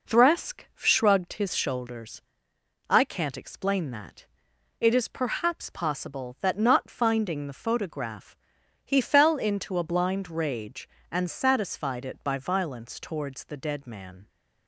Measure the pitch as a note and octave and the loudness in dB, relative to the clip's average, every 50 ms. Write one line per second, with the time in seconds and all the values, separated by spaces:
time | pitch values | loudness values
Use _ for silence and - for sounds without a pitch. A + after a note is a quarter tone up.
0 | _ - A3+ A#3 B3 C#4 E4+ - - - - - - _ _ _ - - - - | _ 2 6 6 8 8 6 2 -2 -12 -14 -16 -20 _ _ _ 0 2 2 4
1 | A#3 G#3 G3 F#3+ F3 _ - - - - - - - D3 C3 B2+ B2+ A#2 B2 A#2 | 6 4 4 4 2 _ -4 -4 -4 -2 -2 -4 -2 -2 -2 -4 -6 -8 -10 -10
2 | A2+ - - - _ _ _ _ _ _ _ _ _ _ _ _ _ - E3+ G#3+ | -10 -12 -16 -18 _ _ _ _ _ _ _ _ _ _ _ _ _ 4 4 4
3 | C#4+ _ - - D#3+ C#3 - - - - - - - F#3+ G3+ F#3+ E3 C#3 A#2+ G#2+ | 4 _ 0 -2 -2 -2 -2 -6 -12 -14 -12 -4 -2 0 0 0 -2 -4 -6 -8
4 | G2 D2+ _ - - _ _ _ _ _ _ _ _ _ _ _ - A#3 A3 B3+ | -8 -12 _ -20 -20 _ _ _ _ _ _ _ _ _ _ _ 2 4 4 4
5 | A3+ - - - C4 A#3 - - - E4+ E4 _ - - _ - F3 D#3 C#3+ - | 0 -2 -4 -4 -4 -2 -2 -2 -2 -2 -2 _ -12 -14 _ -4 -2 -2 -2 -4
6 | - - C#3 C#3 C3 B2 C3 _ - F#3+ - F#3+ A3 A#3 C4+ - - - - - | -8 -8 -8 -6 -8 -8 -8 _ -2 -2 0 2 4 4 4 4 2 -4 -4 0
7 | A#3 A3+ A3+ A3 G#3+ F#3 D#3+ C#3+ C#3+ C#3+ C3+ - - A3+ A3+ A#3+ A3 E3+ - D3 | 0 2 2 2 0 -2 -2 -4 -4 -6 -8 -6 -4 -2 -2 -2 -2 -4 -4 -6
8 | B2 A2+ A2 G2+ - - - _ _ _ _ _ _ _ _ _ _ _ C4+ C#4 | -6 -6 -6 -10 -14 -20 -20 _ _ _ _ _ _ _ _ _ _ _ 2 2
9 | - - - C#4+ D4 D#4+ D#4+ C4 A#3 G#3+ G3+ G3 - - F#3+ F3 E3 D#3 E3+ F3+ | 2 6 6 6 6 6 4 2 0 0 0 -2 -4 -2 -2 -2 -2 0 0 0
10 | F3+ F#3 F#3+ G3 F#3+ E3 E3 E3 D#3+ D3 C3 A2+ G#2+ G#2 C3 - - _ _ _ | 2 0 0 -2 -4 -4 -4 -2 -2 0 -2 -4 -6 -8 -10 -14 -16 _ _ _
11 | _ _ - F3+ F3+ F3 - - - C4 C4+ A#3+ G3 - - - - C#3+ B2+ B2 | _ _ -2 -2 -2 -2 -2 0 2 2 2 2 0 -4 -6 -6 -4 -4 -4 -4
12 | C3 C3 - - _ C#3+ C3+ C3+ C3 - F#3 G3 F#3 D#3 C3 A#2 A2+ - - - | -6 -8 -10 -6 _ -4 -4 -2 -2 -2 0 0 0 -2 -6 -10 -10 -12 -14 -16
13 | - - E3 D3+ D3 C#3 C3+ - - _ D3+ C3+ - D3+ D3 C#3+ C#3 B2 A2+ G2+ | -10 -8 -6 -4 -4 -6 -8 -12 -12 _ -12 -6 -4 -4 -6 -4 -8 -10 -12 -10
14 | F#2+ F#2 F#2 F#2 G2+ _ _ _ _ _ _ _ _ | -12 -12 -14 -16 -20 _ _ _ _ _ _ _ _